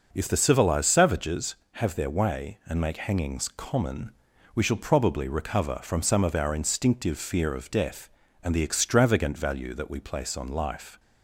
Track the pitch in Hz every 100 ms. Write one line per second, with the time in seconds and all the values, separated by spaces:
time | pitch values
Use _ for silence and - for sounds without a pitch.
0 | _ - - 92 - 135 95 73 71 -
1 | 175 90 78 87 - - _ - 110 87
2 | 69 80 107 69 71 - - 82 80 78
3 | - 98 71 65 - - - 139 71 67
4 | - _ _ _ _ - 110 113 - 151
5 | 110 73 67 76 - 104 76 62 - 85
6 | - 104 90 82 73 78 76 - 127 120
7 | 90 73 - 92 80 65 - 113 73 -
8 | - _ _ _ 87 82 78 - - 120
9 | 123 104 76 71 76 69 62 64 - 73
10 | - 71 67 - 65 73 76 - - -
11 | _ _